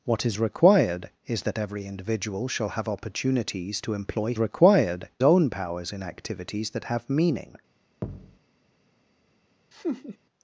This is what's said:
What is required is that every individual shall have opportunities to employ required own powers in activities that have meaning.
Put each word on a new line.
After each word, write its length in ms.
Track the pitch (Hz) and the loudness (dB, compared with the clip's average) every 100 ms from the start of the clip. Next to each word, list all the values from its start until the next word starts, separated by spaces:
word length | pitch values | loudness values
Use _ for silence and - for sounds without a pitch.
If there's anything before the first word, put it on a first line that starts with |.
What 220 | - 113 | 0 0
is 140 | 120 104 | 0 -2
required 720 | 110 - 175 202 104 90 - _ - | -4 6 6 8 4 -2 -8 _ -6
is 160 | 113 | -4
that 160 | 113 110 | -2 -4
every 260 | 101 101 | -4 -6
individual 640 | 98 98 95 110 107 95 123 | -8 -8 -4 -4 -2 -4 -4
shall 220 | - 104 | -4 -4
have 180 | 110 107 | -4 -4
opportunities 920 | 101 104 - 131 131 107 95 90 104 | -6 -6 -4 0 0 -2 -6 -6 -6
to 120 | - | -4
employ 400 | 104 98 - 107 110 | -4 -4 -4 -2 0
required 720 | 110 - 180 196 98 90 - _ | -2 6 6 8 2 -2 -8 _
own 260 | 135 180 143 | 6 6 4
powers 440 | 101 87 87 87 | -2 -6 -6 -6
in 100 | 98 | -8
activities 680 | 92 - - 92 90 104 110 | -8 -10 -8 -8 -6 -6 -6
that 140 | 113 | -8
have 240 | - 120 - | -4 -6 -2
meaning. 480 | 139 170 113 - - _ _ _ _ - - - _ _ _ _ _ _ _ _ _ _ _ _ _ _ - 349 240 285 - _ _ | 0 2 0 -8 -20 _ _ _ _ -10 -10 -18 _ _ _ _ _ _ _ _ _ _ _ _ _ _ -8 -6 -6 -10 -18 _ _